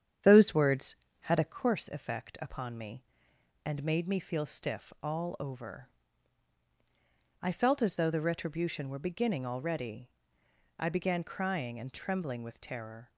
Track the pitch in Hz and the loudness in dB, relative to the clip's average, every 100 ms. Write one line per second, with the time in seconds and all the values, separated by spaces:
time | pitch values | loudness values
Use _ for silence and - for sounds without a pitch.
0 | _ _ 202 208 208 160 143 135 - - | _ _ 10 12 10 4 2 2 0 -2
1 | _ _ - 151 - - 247 208 - 143 | _ _ 0 0 0 -2 0 0 -2 -6
2 | - 117 - - 143 - 123 117 107 123 | -8 -8 -8 -14 -10 -8 -8 -8 -10 -12
3 | _ _ _ _ _ _ - 143 151 160 | _ _ _ _ _ _ -6 -4 0 0
4 | 170 196 - 160 151 - - 110 - - | 0 -4 -2 -4 -2 -2 -4 -6 -12 -10
5 | 151 160 175 - 143 127 113 - 127 _ | -6 -4 -4 -4 -8 -8 -10 -12 -16 _
6 | _ _ _ _ _ _ _ _ _ _ | _ _ _ _ _ _ _ _ _ _
7 | _ _ _ _ 180 - 240 277 214 - | _ _ _ _ -4 2 2 2 0 2
8 | 165 160 160 165 160 156 170 - 135 139 | 0 0 -2 -2 -6 -2 -4 -4 -6 -6
9 | 170 175 233 151 127 127 156 160 120 110 | -6 -2 0 0 -4 -4 -4 -4 -6 -10
10 | 123 _ _ _ _ _ _ - 165 175 | -16 _ _ _ _ _ _ -6 -2 0
11 | 185 175 165 - 190 185 123 117 131 - | 0 -2 -4 -4 -2 -2 -4 -6 -8 -8
12 | - 190 160 120 117 - - 123 110 113 | -4 -4 -2 -6 -8 -12 -10 -8 -8 -14
13 | 120 | -18